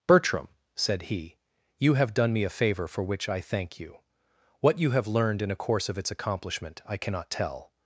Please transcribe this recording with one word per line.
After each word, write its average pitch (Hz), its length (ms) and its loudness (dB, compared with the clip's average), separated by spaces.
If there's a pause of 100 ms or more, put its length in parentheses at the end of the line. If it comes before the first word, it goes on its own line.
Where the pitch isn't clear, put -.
"Bertram," 170 400 6 (280)
said 98 280 -2
he, 82 340 -8 (400)
"you 143 180 4
have 131 180 2
done 117 200 2
me 107 100 2
a 95 60 0
favor 95 380 0
for - 160 -4
which 98 260 -4
I 95 120 -2
thank 95 380 -6
you. - 180 -14 (600)
What - 180 4
you 160 140 2
have 120 160 2
learned 107 340 2
in 101 100 -2
a 95 40 -2
course - 340 -2
of 95 80 -4
its 98 140 -6
accomplishment 92 720 -6
I 107 120 -6
cannot 92 320 -6
tell. 71 420 -6 (140)